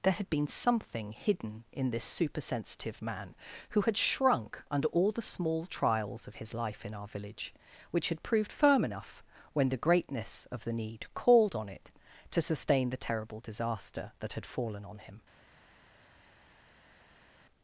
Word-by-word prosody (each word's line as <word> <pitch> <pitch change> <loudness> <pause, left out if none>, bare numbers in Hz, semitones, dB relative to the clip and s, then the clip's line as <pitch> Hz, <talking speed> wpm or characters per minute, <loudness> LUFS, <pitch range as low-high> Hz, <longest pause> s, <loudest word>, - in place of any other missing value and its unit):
There 190 +1 +4
had 190 +2 -7
been 150 -1 0
something 145 - 0
hidden 110 - -4
in 130 -2 -3
this 115 0 +2
supersensitive 140 - +2
man, - - -8 0.4
who 210 - +3
had 210 0 +1
shrunk 180 - +2
under 145 +2 +1
all 180 +6 +2
the 230 - -5
small 160 -5 +2
trials 110 - -1
of - - -14
his 110 +1 +1
life 115 -3 -6
in 105 - -9
our 105 0 -10
village, 105 +1 -10 0.4
which 170 - +1
had 165 -2 -4
proved 215 -3 0
firm 285 -2 +5
enough, - - -8 0.3
when 135 -3 +2
the 130 - -2
greatness 140 -6 +2
of 125 -2 -9
the 115 - -4
need 110 -1 -8
called 230 -6 +6
on 110 -2 -5
it, 95 - -15 0.4
to - - +2
sustain 135 -5 +5
the 130 - -6
terrible 110 -2 -5
disaster 115 -1 -4
that - - -7
had - - -8
fallen 105 -4 -6
on 105 +1 -15
him. 105 0 -18
125 Hz, 160 wpm, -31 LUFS, 110-175 Hz, 0.4 s, called